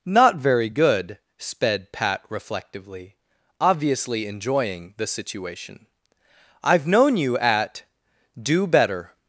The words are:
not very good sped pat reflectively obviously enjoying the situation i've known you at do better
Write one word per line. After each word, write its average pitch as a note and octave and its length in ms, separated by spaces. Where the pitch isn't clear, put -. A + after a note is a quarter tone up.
not G#3 320
very B2+ 320
good A2 500
sped G#2 540
pat G2+ 380
reflectively F#2+ 880
obviously C#3 680
enjoying G2+ 720
the A2 80
situation F#2+ 840
i've D3+ 220
known A#3+ 300
you C3 220
at A2 460
do D#3 260
better G#2 460